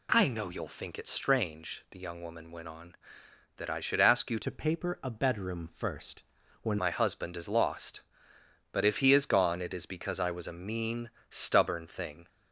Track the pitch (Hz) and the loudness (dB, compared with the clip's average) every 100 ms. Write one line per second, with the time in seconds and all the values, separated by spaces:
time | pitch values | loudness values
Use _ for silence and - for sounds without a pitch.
0 | - 233 160 110 98 87 80 - 92 - | 4 4 4 0 -4 -6 -8 -6 -8 -6
1 | - - - 135 90 78 80 - _ 92 | -6 -4 2 2 2 -6 -12 -14 _ -8
2 | 90 85 85 82 82 82 82 80 87 - | -8 -6 -8 -10 -10 -10 -10 -12 -16 -20
3 | - - - _ _ - 82 82 - 95 | -20 -20 -20 _ _ -10 -6 -4 -2 4
4 | 101 123 - 113 - - 151 165 180 175 | 6 6 0 -2 -2 -2 -2 0 -2 -4
5 | 131 110 135 110 92 87 82 - 107 73 | -6 0 0 0 -4 -4 -6 -4 -4 -4
6 | - - _ _ _ _ 113 104 90 - | -8 -10 _ _ _ _ -2 2 0 2
7 | 110 - 87 85 87 113 82 78 - - | 0 0 -6 -6 0 4 4 0 -10 -12
8 | _ _ _ - _ _ _ 101 101 - | _ _ _ -20 _ _ _ 2 2 4
9 | 135 139 - 104 90 87 90 90 - 90 | 6 6 6 4 4 0 -4 -6 -6 -6
10 | - 92 90 87 87 85 95 113 113 117 | -6 -2 -2 -2 -6 -8 -6 -4 -2 -4
11 | 117 _ _ - - 107 92 85 82 - | -8 _ _ -2 4 6 4 -2 -6 -8
12 | 82 78 85 _ _ | -8 -8 -20 _ _